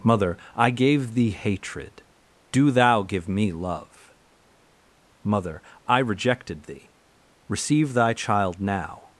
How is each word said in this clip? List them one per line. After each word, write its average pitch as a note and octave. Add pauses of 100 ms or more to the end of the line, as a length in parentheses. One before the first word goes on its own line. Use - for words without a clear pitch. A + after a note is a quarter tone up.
Mother, G2+ (180)
I A#2+
gave B2+
thee A#2
hatred. - (480)
Do C#3
thou A#2+
give F#2
me G2
love. - (1080)
Mother, F2+ (240)
I B2
rejected A2+
thee. - (560)
Receive D3
thy A#2
child G2+
now. G2 (100)